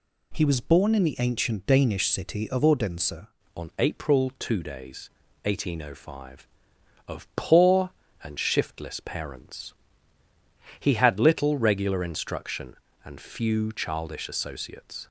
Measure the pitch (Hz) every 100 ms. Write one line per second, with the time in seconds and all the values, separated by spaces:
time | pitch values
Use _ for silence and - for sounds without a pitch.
0 | _ _ _ - 151 127 - 170 208 220
1 | 170 - 123 117 - 107 - 139 131 98
2 | - - 87 104 107 127 151 139 101 85
3 | - 80 98 _ _ - 82 - 139 -
4 | - 139 131 _ - 107 76 67 65 65
5 | - _ _ _ 107 98 90 82 76 69
6 | - 67 65 65 - _ _ _ _ _
7 | - 78 - - - 170 180 190 185 _
8 | _ _ 76 73 - - - - 67 -
9 | - 85 78 64 64 50 - _ _ _
10 | _ _ _ _ _ _ - - 143 107
11 | 123 98 135 160 147 143 113 98 98 95
12 | 87 78 - 82 - - 65 - _ _
13 | - 71 - - 113 110 107 - - 80
14 | 80 78 - - - 67 - - _ -
15 | -